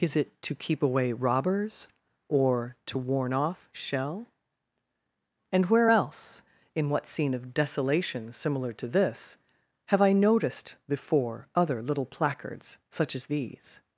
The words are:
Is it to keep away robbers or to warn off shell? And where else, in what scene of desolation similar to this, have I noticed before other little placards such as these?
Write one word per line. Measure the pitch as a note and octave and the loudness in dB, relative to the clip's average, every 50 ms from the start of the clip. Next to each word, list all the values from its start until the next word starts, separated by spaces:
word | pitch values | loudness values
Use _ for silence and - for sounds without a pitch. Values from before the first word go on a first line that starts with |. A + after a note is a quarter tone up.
Is | F3 D#3 - | -2 2 2
it | D#3 C#3+ - _ _ | 0 0 0 _ _
to | - - D3 | -8 -8 -8
keep | _ - - D#3+ C#3 | _ -2 -4 0 2
away | D3 C3 B2+ C3 B2+ B2 A#2 | 2 2 2 2 0 0 -2
robbers | A#2 B2+ B2 B2 C3 C#3 F3+ F#3+ G3+ G#3 A3 - - - - _ _ _ _ _ _ _ | 0 2 2 2 2 2 0 -2 -2 -4 -4 -6 -10 -12 -12 _ _ _ _ _ _ _
or | _ D#3 C#3 C3+ C3 B2+ A#2+ A#2 B2 B2 _ _ | _ 2 2 4 4 2 0 -2 -6 -12 _ _
to | - - | -6 -6
warn | C3+ B2+ B2+ C3+ C3+ B2+ B2+ C3 | -4 -2 0 0 0 0 0 0
off | C3+ D3 E3 F#3 - _ _ | 0 0 0 -2 -6 _ _
shell? | _ - - - C#3+ C3 C3 C#3+ E3 G#3 A#3+ _ _ _ _ _ _ _ _ _ _ _ _ _ _ _ _ _ _ _ _ _ _ _ _ _ | _ -10 -6 -4 -2 -2 -2 -4 -6 -8 -10 _ _ _ _ _ _ _ _ _ _ _ _ _ _ _ _ _ _ _ _ _ _ _ _ _
And | - F#3 F#3 | 2 2 4
where | F3 A3+ A3+ A#3 A3+ | 4 4 4 6 6
else, | A3+ G#3 C3+ C#3 - - - - - - _ _ _ _ _ _ _ | 6 4 4 0 -6 -14 -14 -14 -16 -18 _ _ _ _ _ _ _
in | D#3+ D3 C#3+ | -2 0 0
what | D3 - - | 0 -2 -2
scene | - - - D3+ C#3 B2+ | -4 -2 -2 0 0 0
of | B2 B2 B2+ B2 | -2 -6 -4 -2
desolation | D3 D3+ C#3+ - D3+ C3 C3+ D3 F3 F3+ - - B2 A2 A2+ | -2 -2 0 -2 -2 0 0 0 0 0 -2 -6 -8 -10 -10
similar | A#2+ - - D#3 C#3+ C3+ B2+ A#2+ A2 | -12 -6 -4 -2 -2 -2 -4 -6 -6
to | - - | -8 -8
this, | A#2+ B2+ F#3+ G3 B2 A2+ - - - - _ _ _ _ _ _ _ _ _ _ - | -2 2 2 2 2 -2 -8 -16 -18 -20 _ _ _ _ _ _ _ _ _ _ 0
have | G3+ F#3+ | 2 4
I | G3+ G3 G3 | 6 6 6
noticed | G3 G3+ G#3 A3+ A3 F3 B2+ - - - - - _ _ | 6 6 4 4 4 2 -2 -4 -6 -14 -16 -20 _ _
before | - C#3+ C#3 - - E3 C#3+ B2 A#2 A2+ A2+ - _ _ | -4 -4 -4 0 2 2 2 2 0 -6 -8 -14 _ _
other | F3 F3+ D3+ C3 A2 A#2 | 2 2 2 0 -4 -2
little | C3 D3 C#3 C3 | -2 -2 -2 -4
placards | - - - D#3+ D3 C#3 - - - - - - - - _ _ _ | -6 -2 -2 -2 -2 -2 -4 -10 -12 -12 -12 -14 -18 -20 _ _ _
such | - - D#3 - - | -2 -2 -2 -2 -2
as | C3 - | -8 -4
these? | - D3 D3 C3 - - _ _ - - - _ _ _ | -4 -4 -4 -4 -6 -10 _ _ -20 -20 -20 _ _ _